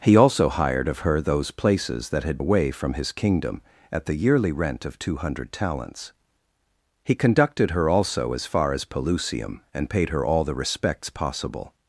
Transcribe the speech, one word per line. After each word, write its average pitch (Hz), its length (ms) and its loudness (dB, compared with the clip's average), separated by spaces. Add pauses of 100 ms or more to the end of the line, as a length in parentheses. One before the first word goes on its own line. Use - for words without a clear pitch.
He 107 160 8
also 113 320 6
hired 67 380 0
of 73 120 -4
her 78 220 2
those 73 300 0
places 92 580 -2
that 71 140 -2
had 73 160 -4
away 73 340 2
from 67 240 -4
his - 180 -6
kingdom, 71 500 -2 (280)
at 80 140 -4
the 78 120 -2
yearly 113 340 2
rent 71 340 -4
of - 140 -10
two 82 180 -4
hundred 71 360 -6
talents. 71 580 -6 (960)
He 131 100 2
conducted 123 560 4
her 82 180 2
also 80 440 0
as 62 140 -6
far 71 260 0
as 67 100 -4
Pelusium, 65 760 -4 (120)
and 73 160 -4
paid 87 200 0
her 76 160 -2
all 80 180 2
the 73 120 -4
respects - 540 -4
possible. - 680 -6 (140)